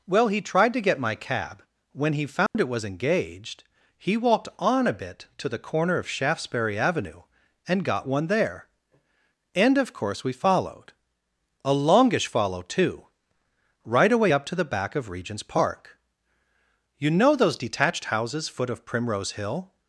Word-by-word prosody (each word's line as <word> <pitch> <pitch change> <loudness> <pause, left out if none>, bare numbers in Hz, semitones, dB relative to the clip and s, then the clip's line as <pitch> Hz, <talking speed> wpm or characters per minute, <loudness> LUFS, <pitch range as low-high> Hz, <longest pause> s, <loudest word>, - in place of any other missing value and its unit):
Well 215 +6 +4
he 210 -1 0
tried 210 +6 +4
to 260 - -1
get 190 -9 +2
my 110 -5 -2
cab; - - -6 0.3
when 150 +3 -1
he 150 0 -2
found 175 - 0
it 200 - +1
was 120 -2 -4
engaged, 95 0 -3 0.3
he 190 +5 -1
walked 230 -3 +2
on 245 +8 +2
a - - +2
bit - - -14
to - - -5
the - - -6
corner 165 +3 -1
of - - -6
Shaftesbury 115 -10 -2
Avenue - - -1 0.5
and 180 0 0
got 130 +1 -2
one 140 +4 -1
there. 210 +4 -1 0.9
And, 245 +10 +5
of 270 -4 0
course, 100 - -5
we 130 - -3
followed. 185 +5 0 0.7
A 135 0 +2
longish 170 - +5
follow, 90 -3 -2
too! - - -1 0.8
right 145 - +5
away 225 -9 +5
up 140 0 +2
to 180 - -6
the 180 -2 0
back 100 -6 -4
of 145 -8 -4
Regent's 90 +5 -9
Park. - - -2 1.0
You 145 +2 0
know 255 - +6
those 180 - +3
detached 140 +9 0
houses 120 +9 -3
foot 125 -1 -5
of 115 0 -8
Primrose 115 -5 -3
Hill? 110 - -7
150 Hz, 165 wpm, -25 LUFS, 115-190 Hz, 1.0 s, know